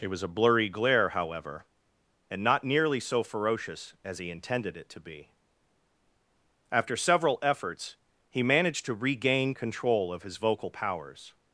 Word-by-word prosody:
It 105 Hz, -, -5 dB
was 95 Hz, -1 st, -6 dB
a -, -, -3 dB
blurry 110 Hz, +4 st, +4 dB
glare, 90 Hz, -, +3 dB
however, 85 Hz, -2 st, -6 dB, 0.6 s
and 95 Hz, +1 st, -7 dB
not 140 Hz, -, +4 dB
nearly 145 Hz, 0 st, +2 dB
so 120 Hz, +1 st, -1 dB
ferocious 110 Hz, 0 st, -4 dB
as 95 Hz, -2 st, -9 dB
he 90 Hz, -1 st, -8 dB
intended 115 Hz, +8 st, -5 dB
it -, -, -17 dB
to -, -, -16 dB
be. 80 Hz, -3 st, -18 dB, 1.4 s
After -, -, +1 dB
several 175 Hz, -1 st, +3 dB
efforts 145 Hz, 0 st, -2 dB, 0.3 s
he 125 Hz, -, -1 dB
managed 145 Hz, +4 st, +3 dB
to 125 Hz, -, -3 dB
regain 130 Hz, +2 st, +1 dB
control 115 Hz, -6 st, -1 dB
of 90 Hz, -, -10 dB
his 90 Hz, -4 st, -11 dB
vocal 110 Hz, 0 st, -1 dB
powers. -, -, -7 dB
115 Hz, 150 wpm, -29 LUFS, 95-135 Hz, 1.4 s, blurry